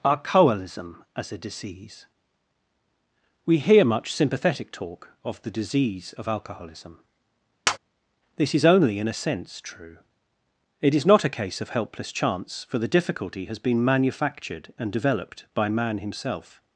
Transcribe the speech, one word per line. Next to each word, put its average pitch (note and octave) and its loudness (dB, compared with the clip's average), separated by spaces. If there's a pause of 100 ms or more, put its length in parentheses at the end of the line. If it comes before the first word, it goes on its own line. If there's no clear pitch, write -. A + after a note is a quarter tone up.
ALCOHOLISM A#2 2 (120)
AS - -8
A G#2+ -10
DISEASE G2 -14 (1400)
We E3 4
hear F#3+ 8
much A2+ 0
sympathetic C3 0
talk - -12 (120)
of A2 -8
the A2 -8
"disease G#2+ -2
of A2 -8
alcoholism." E2+ -10 (1300)
This D3 0
is C#3+ 2
only D#3+ 6
in G#2+ -2
a A2+ -2
sense - -6
true. E2+ -18 (840)
It C#3+ 4
is C#3+ 0
not G3+ 6
a - -2
case G2 -6
of - -6
helpless - -4
chance, - -4
for - -4
the A2 -2
difficulty G#2 -2
has A2 -10
been A#2+ 2
manufactured C3 -2
and A2 -6
developed A2+ -2 (100)
by G#2+ 0
man A2 -2
himself. G2 -8 (140)